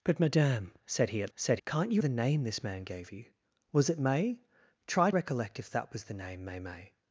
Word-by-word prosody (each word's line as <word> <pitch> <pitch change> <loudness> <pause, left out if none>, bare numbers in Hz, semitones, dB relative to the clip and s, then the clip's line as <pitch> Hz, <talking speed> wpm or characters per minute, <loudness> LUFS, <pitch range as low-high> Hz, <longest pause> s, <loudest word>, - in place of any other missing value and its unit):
"But, 175 -2 +2
madame," 140 - +3
said - - +1
he 110 -2 -2
at 100 - -5
said, - - +1
"can't 170 +10 0
you 210 - +4
the 150 - +4
name 130 +4 +1
this 110 -3 -3
man 95 -2 -6
gave 90 -1 -11
you? 100 +4 -14 0.5
Was 145 0 +5
it 165 -2 +1
May? 165 - +1 0.5
Try 175 0 +5
recollect 130 - -1
if - - -10
that - - -4
was - - -8
the - - -10
name 95 -1 -10
May 90 -1 -9
May!" 90 +1 -13
125 Hz, 220 wpm, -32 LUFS, 95-155 Hz, 0.5 s, Was